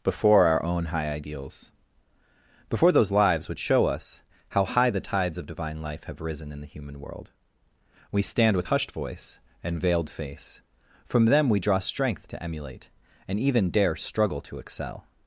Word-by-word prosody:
Before 105 -3 +5
our 80 0 +2
own 85 0 -1
high 80 -2 -2
ideals, 75 -2 -8 1.0
before 175 +2 +5
those 105 - +4
lives 100 -5 +3
would - - -7
show - - +3
us - - -3 0.3
'how 100 -1 +2
high 125 +6 +3
the 100 - -1
tides 90 -4 -2
of - - -7
Divine 80 -1 -7
life 75 -1 -8
have - - -10
risen 80 -2 -6
in 70 - -10
the 75 - -11
human 70 -1 -13
world,' 70 - -12 0.8
we 100 0 +1
stand 110 -2 +4
with 90 - -3
hushed - - 0
voice - - -5 0.2
and 85 -1 -3
veiled 85 -2 +1
face; 70 -3 -9 0.4
from 115 -2 +3
them 145 +2 +5
we 105 - +4
draw 95 0 +2
strength 120 +2 -1
to - - -10
emulate, 75 -5 -9 0.4
and 100 +3 -3
even 120 -8 +2
dare 100 -6 +3
struggle 105 -10 -1
to - - -11
excel. - - -8
85 Hz, 175 wpm, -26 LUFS, 75-105 Hz, 1.0 s, Before